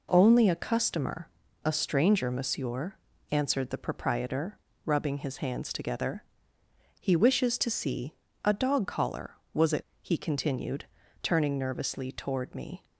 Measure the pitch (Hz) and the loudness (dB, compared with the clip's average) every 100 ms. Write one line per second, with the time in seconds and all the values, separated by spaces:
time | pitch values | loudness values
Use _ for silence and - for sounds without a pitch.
0 | - 180 214 240 214 170 - 233 - 160 | 6 6 8 8 6 2 0 0 0 -2
1 | 135 - 160 _ _ _ 156 151 - 143 | -2 -4 -12 _ _ _ -4 -2 -2 2
2 | 175 208 123 123 131 - 127 123 175 - | 4 2 0 -2 -4 -4 -4 -4 -6 -8
3 | _ _ _ 151 143 - 131 131 - - | _ _ _ -2 0 -2 -2 -4 -6 -4
4 | - 120 123 131 175 - _ _ - 147 | -2 -2 -2 -4 -4 -10 _ _ -2 0
5 | 139 139 135 - 135 123 - - - 123 | 0 -4 -6 -4 -4 -4 -6 -6 -4 -2
6 | 127 180 _ _ _ _ _ _ _ _ | -4 -4 _ _ _ _ _ _ _ _
7 | - 165 240 - 247 - 233 - - 123 | 2 4 4 4 0 0 -4 -2 -4 -4
8 | 127 _ _ _ - 208 254 277 190 - | -6 _ _ _ -2 0 0 0 -2 -2
9 | 127 67 - - _ 143 160 151 - _ | -2 -2 -10 -14 _ 0 2 2 -4 _
10 | - 160 - 143 156 131 110 139 - _ | -4 -2 0 -2 -2 -2 -4 -6 -10 _
11 | _ _ - 165 147 139 131 127 139 - | _ _ 0 2 2 0 -2 -4 -6 -6
12 | 131 131 - 135 127 - - 180 _ | -8 -6 -4 -4 -4 -8 -10 -12 _